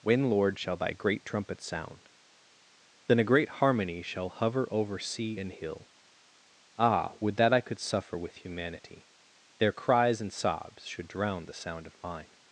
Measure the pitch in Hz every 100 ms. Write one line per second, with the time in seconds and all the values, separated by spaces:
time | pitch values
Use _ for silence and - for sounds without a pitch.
0 | 104 123 135 101 98 95 - 87 87 -
1 | 104 101 - 104 98 90 - 82 - -
2 | - _ _ _ _ _ _ _ _ _
3 | - 120 110 135 143 - 135 123 92 85
4 | 87 - 92 - 113 131 127 107 104 98
5 | - - 110 110 95 90 80 - - _
6 | _ _ _ _ _ _ _ - 117 95
7 | - - 107 101 117 123 - - - 104
8 | - 87 87 - 95 87 85 82 - -
9 | _ _ _ _ _ _ 107 - - 120
10 | 120 113 104 - 101 80 - - - -
11 | 85 92 104 92 78 - 87 82 80 -
12 | 90 82 76 _ _